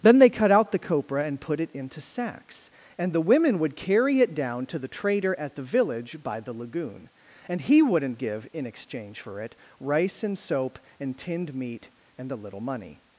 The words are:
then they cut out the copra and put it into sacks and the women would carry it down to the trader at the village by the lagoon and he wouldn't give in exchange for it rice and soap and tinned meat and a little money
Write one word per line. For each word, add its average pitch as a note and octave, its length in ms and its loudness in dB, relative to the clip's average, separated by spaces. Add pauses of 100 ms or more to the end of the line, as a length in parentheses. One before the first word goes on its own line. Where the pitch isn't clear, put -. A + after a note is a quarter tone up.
then A#3 160 10
they C4 120 10
cut G#3+ 220 4
out G#3 200 6
the F#3 80 0
copra C#3+ 460 -2
and C#3+ 140 -4
put D3+ 200 -4
it E3 120 -4
into C3+ 300 -10
sacks - 720 -10 (260)
and F3 160 -2
the E3 80 2
women A#3 380 4
would D#3 160 0
carry B3+ 440 2
it A#3+ 140 4
down B2+ 340 -4
to D#3+ 120 -8
the C3 80 -8
trader G3+ 500 -2
at D3 180 -8
the C#3+ 60 -8
village C#3 640 -2
by A2+ 160 -4
the A2+ 140 -10
lagoon A2+ 560 -10 (400)
and F3 120 -4
he C#4+ 220 6
wouldn't C#3+ 340 2
give A2 360 -4
in D3 120 -6
exchange G#2+ 540 -12
for G2+ 240 -12
it A2+ 160 -12 (240)
rice D3+ 420 0
and G3+ 140 -4
soap C3 420 -4 (200)
and C3 180 -4
tinned E3+ 380 -6
meat B2 340 -8 (300)
and C3 140 -8
a B2 40 -6
little G2+ 240 -10
money G#2+ 440 -8 (140)